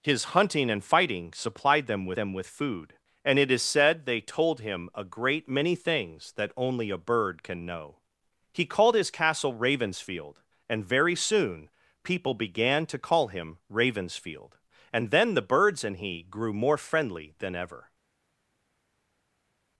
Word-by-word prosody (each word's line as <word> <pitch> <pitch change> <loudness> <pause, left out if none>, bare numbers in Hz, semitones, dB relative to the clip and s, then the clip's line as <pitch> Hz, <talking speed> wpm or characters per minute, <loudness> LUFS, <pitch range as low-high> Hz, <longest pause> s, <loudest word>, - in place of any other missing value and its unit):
His 140 -6 +2
hunting 160 - +4
and 100 -3 -2
fighting 100 - +2
supplied 140 - +1
them 100 -6 -4
with 90 - -4
them 100 -1 -4
with 95 -2 -7
food, 90 - -7 0.3
and 140 0 +5
it 140 -2 +4
is 125 -2 +3
said 150 +4 +4
they 120 -3 -1
told 160 +5 -1
him 95 -5 -7
a 105 - -9
great 130 - -1
many 145 +6 +1
things 150 - -3
that 105 0 -3
only 125 -4 -2
a 95 - -4
bird 95 -2 -1
can 85 -2 -9
know. 80 -4 -11 0.5
He 175 - -1
called 225 +3 +5
his 200 -5 +2
castle 160 -4 +1
Ravensfield, 100 - -3 0.3
and 110 -2 -3
very 135 - +3
soon 90 - 0 0.3
people 175 -7 -2
began 115 - +1
to 145 - -7
call 160 0 +2
him 85 -3 -11
Ravensfield, 110 -5 -3 0.4
and 115 -1 -2
then 220 -1 +5
the - - +2
birds 205 -7 +3
and 100 - -5
he 90 -4 -8
grew 110 +2 -5
more 130 +9 +1
friendly 90 - -3
than 90 -2 -6
ever. 90 0 -10
115 Hz, 160 wpm, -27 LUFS, 95-150 Hz, 0.5 s, and